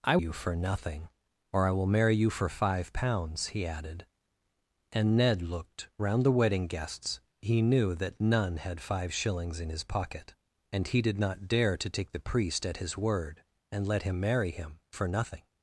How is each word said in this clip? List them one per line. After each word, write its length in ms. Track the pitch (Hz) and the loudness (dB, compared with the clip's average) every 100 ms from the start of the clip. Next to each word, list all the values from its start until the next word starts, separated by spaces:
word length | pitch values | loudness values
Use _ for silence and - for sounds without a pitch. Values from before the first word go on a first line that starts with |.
I 140 | - 175 | 4 2
you 160 | 82 | 2
for 240 | 80 - 85 | -4 -4 -2
nothing 540 | 92 98 85 78 82 _ _ _ _ | -2 -2 -4 -8 -12 _ _ _ _
or 160 | 98 95 | 2 2
I 40 | |
will 140 | 95 95 | 2 2
marry 300 | 107 113 110 | 4 4 4
you 140 | 110 | 2
for 200 | - 90 | 2 -4
five 420 | - 101 92 87 | 0 0 0 -2
pounds," 560 | - 127 110 80 82 - | -2 0 -2 -4 -6 -6
he 160 | 107 | -4
added, 420 | 87 80 87 85 - _ _ _ _ _ _ _ _ | -4 -6 -8 -12 -16 _ _ _ _ _ _ _ _
and 240 | 113 107 113 | 0 4 6
Ned 240 | 123 101 | 4 2
looked 480 | 85 87 - - - - | -2 -6 -8 -16 -18 -4
round 240 | 104 113 | 0 4
the 80 | 131 | 4
wedding 340 | 123 113 95 87 | 4 4 2 -2
guests; 540 | 80 78 - - - _ _ | -4 -6 -8 -8 -10 _ _
he 220 | 104 113 | 0 4
knew 320 | 113 131 101 | 4 4 2
that 260 | 82 92 - | 0 -4 0
none 360 | 107 113 95 82 | 4 4 2 -2
had 240 | 95 85 | -6 -8
five 340 | - 95 90 | -4 -2 -2
shillings 460 | - 113 90 85 82 | -2 -2 -2 -4 -6
in 100 | 80 | -6
his 140 | 80 | -6
pocket, 500 | - 101 87 - - _ _ _ _ | -4 -4 -4 -8 -14 _ _ _ _
and 160 | 98 90 | -4 2
he 120 | 123 | 2
did 200 | 113 101 | 2 2
not 280 | 101 95 98 | 0 -2 0
dare 300 | 117 113 87 | 2 2 0
to 120 | - | -4
take 200 | - 92 | -4 -6
the 160 | 78 - | -8 -2
priest 400 | 123 95 - 92 | 0 0 -2 -4
at 120 | 85 | -6
his 200 | 87 98 | -6 -4
word 460 | 107 101 78 80 _ _ _ | -2 -2 -4 -12 _ _ _
and 160 | 101 98 | -4 -2
let 160 | 104 | 0
him 180 | 98 90 | 0 0
marry 300 | 101 123 92 | 0 0 0
him 300 | - 80 78 _ | -4 -10 -14 _
for 160 | - 92 | -4 -2
nothing. 380 | 98 123 - _ _ | -2 -4 -8 _ _